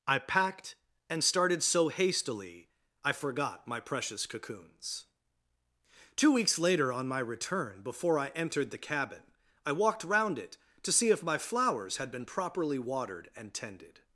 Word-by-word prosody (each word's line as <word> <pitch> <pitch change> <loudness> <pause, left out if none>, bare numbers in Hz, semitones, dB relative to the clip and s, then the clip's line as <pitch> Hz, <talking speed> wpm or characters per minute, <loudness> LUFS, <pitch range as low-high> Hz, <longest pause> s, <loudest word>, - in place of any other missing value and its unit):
I 135 - +5
packed 190 +5 0 0.3
and 160 -1 -1
started 180 -2 +5
so 165 -1 +5
hastily 100 - -1 0.3
I - - +3
forgot - - -4
my - - -4
precious - - -4
cocoons. - - -9 1.1
Two 300 +2 +7
weeks 230 - +5
later 170 -6 +4
on 130 +1 -4
my 130 0 -2
return, 115 -4 -4
before 155 +8 0
I 140 -1 -2
entered 160 -4 -2
the - - -8
Cabin, - - -4 0.4
I 150 - +1
walked 220 +8 +2
round 215 - +2
it 435 0 -13 0.3
to - - -1
see 235 -2 +7
if 215 - +4
my 160 -2 +1
flowers 235 - 0
had 135 -2 -6
been 125 -1 -8
properly 170 -6 -3
watered 130 0 -6
and 105 -3 -15
tended. 105 -7 -10
160 Hz, 155 wpm, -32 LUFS, 125-190 Hz, 1.1 s, Two